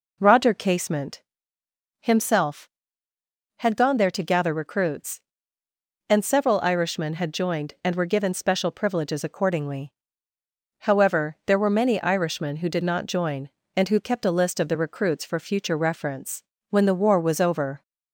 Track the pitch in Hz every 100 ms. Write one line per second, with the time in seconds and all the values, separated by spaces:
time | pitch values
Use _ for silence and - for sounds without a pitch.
0 | _ _ 196 240 240 196 196 180 - 151
1 | 135 - _ _ _ _ _ _ _ _
2 | - 226 - 208 151 - - _ _ _
3 | _ _ _ _ _ _ 233 220 254 269
4 | 190 - 165 180 170 156 151 202 175 143
5 | - - _ _ _ _ _ _ _ _
6 | _ 208 - 277 269 208 180 180 170 -
7 | 156 160 170 - 180 160 147 - - 175
8 | 175 208 196 185 - 185 175 - 208 180
9 | 147 151 151 - 190 170 143 139 143 _
10 | _ _ _ _ _ _ _ _ - 202
11 | 196 170 151 - - 196 208 208 254 214
12 | 175 190 160 - 147 147 170 175 175 175
13 | - 180 170 139 139 _ _ - 190 208
14 | - 240 202 175 180 - 160 160 160 -
15 | 196 147 - 165 - 202 - 156 160 165
16 | 147 135 - - _ _ _ 202 196 180
17 | 214 190 165 156 175 165 139 143 _ _
18 | _